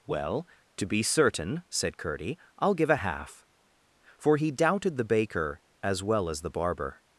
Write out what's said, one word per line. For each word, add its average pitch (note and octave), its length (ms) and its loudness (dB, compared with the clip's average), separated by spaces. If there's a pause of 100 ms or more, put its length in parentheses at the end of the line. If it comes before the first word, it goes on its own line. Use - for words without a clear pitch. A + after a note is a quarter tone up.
'Well, E2+ 420 -4 (300)
to - 80 -2
be G#2+ 180 0
certain,' B2+ 640 2
said - 280 -4
Curdie, E2 400 -6 (220)
'I'll F#3+ 140 2
give D#3 160 2
a D3+ 80 4
half.' D2+ 500 -6 (720)
For D3+ 180 4
he D#3 160 0
doubted E3 440 0
the B2 80 0
baker G#2 580 0 (200)
as G2 220 -2
well G2+ 260 0
as D#2 120 -6
the E2+ 80 -4
barber. D#2+ 520 -4 (160)